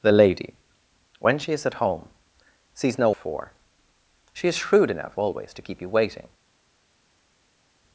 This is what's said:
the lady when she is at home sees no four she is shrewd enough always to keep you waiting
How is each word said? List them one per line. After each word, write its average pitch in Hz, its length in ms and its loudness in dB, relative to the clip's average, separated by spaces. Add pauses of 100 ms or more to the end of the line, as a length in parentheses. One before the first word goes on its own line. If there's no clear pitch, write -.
the 107 80 6
lady 104 440 4 (640)
when 131 180 0
she 151 160 -6
is 147 140 -4
at - 80 -4
home 90 340 -4 (640)
sees 127 240 -4
no 117 140 2
four - 440 -8 (800)
she - 120 -6
is 170 100 -2
shrewd 196 340 2
enough 78 260 -8
always 85 380 -6
to - 80 -16
keep - 180 -14
you 90 80 -12
waiting 107 400 -2 (1700)